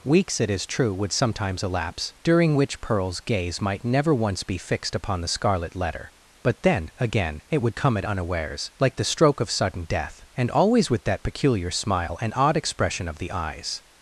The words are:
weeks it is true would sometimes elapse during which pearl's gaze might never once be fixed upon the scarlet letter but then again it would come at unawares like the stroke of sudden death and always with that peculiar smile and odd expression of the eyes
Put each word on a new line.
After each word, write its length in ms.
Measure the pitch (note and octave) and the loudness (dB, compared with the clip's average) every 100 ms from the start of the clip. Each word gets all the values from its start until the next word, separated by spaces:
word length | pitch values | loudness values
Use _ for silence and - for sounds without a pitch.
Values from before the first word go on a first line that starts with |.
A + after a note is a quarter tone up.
weeks 380 | C3 E3+ - - | 4 4 4 0
it 80 | A2 | 0
is 160 | F#2+ | 0
true 300 | - - B2 | -2 0 0
would 160 | F#2 G2+ | 0 -2
sometimes 500 | - B2 G#2 G2 F#2 | 2 0 0 -4 -2
elapse 540 | F#2+ F2+ E2 - - - | -2 -2 -4 -6 -10 -4
during 320 | - E3+ E3 | 2 4 6
which 260 | C#3+ C#3 - | 4 2 -2
pearl's 380 | - G#2+ F#2 F2+ | -2 0 0 -4
gaze 420 | - G#2+ F2 E2+ | -2 -2 -2 -2
might 240 | G2+ G2+ | -2 -2
never 300 | A#2+ C3 D3+ | 0 2 2
once 260 | C3 G#2+ G2 | 2 2 -2
be 160 | - F2+ | -4 -6
fixed 380 | - G#2+ - | -2 -4 -2
upon 260 | A2 - F#2 | -6 -4 -4
the 60 | F2 | -2
scarlet 480 | - A2 F#2 E2+ | 0 0 0 -2
letter 360 | F#2 F2 - - _ _ _ | -4 -4 -4 -14 _ _ _
but 220 | C3 - | -2 2
then 260 | F#3 C3 D#2+ - | 2 0 -4 -4
again 440 | A#2+ A2 E2 D2+ - | -2 0 -2 -6 -4
it 100 | D#3 | -2
would 140 | A#2 | 0
come 200 | - D3 G#2 | 0 0 0
at 80 | |
unawares 680 | F#2+ G2 F2 E2+ D#2 C#3+ - - | -2 -4 -2 -4 -4 -8 -10 0
like 160 | C3+ | 0
the 80 | - | 0
stroke 380 | A2 - D3+ - | -4 4 4 4
of 100 | A#2 | -4
sudden 320 | - G2+ F#2 | 0 -2 -2
death 400 | E2+ F2 C#2+ - - - | -4 -4 -4 -10 -12 -4
and 120 | B2 | 0
always 400 | C#3+ G3 B3 F3 | 4 6 4 4
with 140 | A2+ | 2
that 180 | - F#2 | 0 -2
peculiar 480 | G#2+ - C#3+ A2 F2 | -2 0 2 2 0
smile 480 | - - F#2 E2+ E2+ | -4 0 0 0 -4
and 100 | A2+ B2 | -4 2
odd 180 | C#3+ | 2
expression 540 | D#3+ - - F#2+ - E2+ | 2 -2 -2 -2 0 -6
of 80 | D2+ | -6
the 160 | E2+ | -6
eyes 500 | F#2 D#2 D2 - - - _ | -4 -6 -8 -10 -10 -14 _